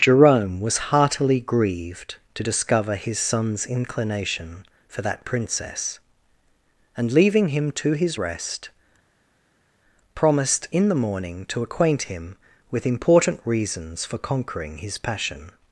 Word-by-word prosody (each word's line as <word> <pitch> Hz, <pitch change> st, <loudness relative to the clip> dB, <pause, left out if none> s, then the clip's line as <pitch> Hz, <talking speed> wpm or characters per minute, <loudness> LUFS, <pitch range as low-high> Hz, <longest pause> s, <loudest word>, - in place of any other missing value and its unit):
Jerome 130 Hz, -9 st, +7 dB
was 115 Hz, +3 st, -1 dB
heartily 145 Hz, -2 st, +4 dB
grieved 100 Hz, -8 st, -2 dB, 0.2 s
to -, -, -6 dB
discover 110 Hz, -2 st, +1 dB
his 105 Hz, +2 st, -5 dB
son's 110 Hz, -3 st, 0 dB
inclination 105 Hz, -8 st, -4 dB, 0.2 s
for -, -, -9 dB
that -, -, -4 dB
princess; 120 Hz, -4 st, -3 dB, 1.0 s
and 120 Hz, -1 st, -2 dB
leaving 200 Hz, +6 st, +6 dB
him 150 Hz, 0 st, -1 dB
to 150 Hz, +2 st, 0 dB
his 165 Hz, +1 st, -1 dB
rest, 85 Hz, -1 st, -6 dB, 1.4 s
promised 145 Hz, -4 st, +3 dB
in 185 Hz, +5 st, +3 dB
the 180 Hz, -10 st, +2 dB
morning 95 Hz, -3 st, -5 dB
to 120 Hz, -, -4 dB
acquaint 155 Hz, 0 st, +1 dB
him 90 Hz, 0 st, -11 dB, 0.3 s
with 120 Hz, +2 st, -4 dB
important 170 Hz, +8 st, +4 dB
reasons 95 Hz, -8 st, -3 dB
for 115 Hz, -, -7 dB
conquering 85 Hz, -, -5 dB
his 105 Hz, -2 st, -8 dB
passion. -, -, -5 dB
115 Hz, 120 wpm, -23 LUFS, 95-145 Hz, 1.4 s, Jerome